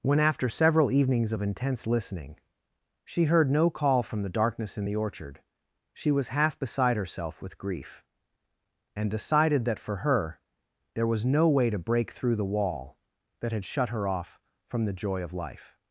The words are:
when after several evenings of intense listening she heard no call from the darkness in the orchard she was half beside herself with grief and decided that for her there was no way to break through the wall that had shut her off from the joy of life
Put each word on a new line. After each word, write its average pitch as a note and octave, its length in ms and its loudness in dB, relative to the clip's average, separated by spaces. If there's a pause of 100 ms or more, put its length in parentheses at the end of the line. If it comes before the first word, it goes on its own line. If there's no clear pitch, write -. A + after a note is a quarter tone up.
when C3 160 4
after D3+ 300 2
several D#3 420 4
evenings B2 440 2
of G2+ 100 -2
intense A#2+ 440 -2
listening F2+ 520 -2 (640)
she - 200 0
heard D#3 260 4
no D#3 180 4
call C3+ 360 2
from G#2+ 180 -4
the G2 60 -2
darkness A2 480 -2
in G2+ 80 -2
the G2+ 140 -2
orchard F2 440 -6 (520)
she - 180 -2
was C#3 260 0
half D3+ 220 2
beside B2 380 0
herself F2 440 -4
with - 160 -10
grief F#2 460 -6 (920)
and G#2+ 140 -2
decided D3 560 2
that A2+ 140 0
for G#2 180 -4
her G2 420 0 (540)
there A2+ 140 0
was A2+ 180 0
no D3 240 4
way B2 220 2
to G2+ 80 -2
break A2+ 320 0
through A#2+ 240 0
the G#2 100 -2
wall F#2+ 540 -4 (400)
that A#2 140 -4
had G#2 120 -4
shut B2+ 240 -2
her G#2+ 180 -4
off F#2 320 -4 (280)
from A#2 180 -2
the G2+ 80 -2
joy F#2+ 300 -2
of E2 100 -8
life E2 440 -10 (140)